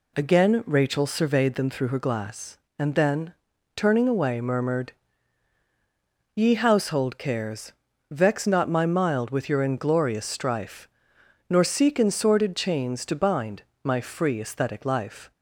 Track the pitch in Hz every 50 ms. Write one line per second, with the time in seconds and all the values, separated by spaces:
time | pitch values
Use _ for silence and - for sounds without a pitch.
0 | _ _ _ - 143 139 180 175 185 202 226 233 - - 151 139 139 127 - 147
1 | 143 139 - - 170 143 147 135 135 135 123 - 135 135 - - 135 120 135 131
2 | - 135 117 110 101 95 - - - - - _ _ _ _ - 147 147 139 165
3 | 151 143 143 151 165 165 - _ _ _ _ _ _ _ _ - - 208 214 226
4 | 247 254 240 196 151 131 120 117 120 123 127 123 123 127 127 127 127 - _ _
5 | _ _ _ _ _ _ _ _ _ _ _ _ _ _ _ _ _ _ _ _
6 | _ _ _ _ _ _ _ 214 220 233 240 220 226 233 214 202 - - 160 143
7 | 131 127 - - - 143 120 113 110 110 110 - - - _ _ _ _ _ _
8 | _ _ 151 139 180 202 214 - - 208 190 180 160 - 170 160 165 170 170 185
9 | 185 175 147 127 120 117 135 135 - - 147 139 135 135 135 127 - 143 156 170
10 | 156 123 110 107 - - - - - 131 120 110 92 - - - - _ _ _
11 | _ _ _ _ _ _ _ _ _ _ 180 180 175 - - - 285 285 285 -
12 | 226 202 190 - - 220 214 208 214 196 175 - - 190 170 143 127 123 127 120
13 | - - 160 143 196 202 190 139 113 110 104 92 _ _ _ _ _ 139 127 123
14 | 120 - - - 170 147 123 107 107 - - - 135 117 104 - - 135 131 123
15 | 101 113 - - - - _ _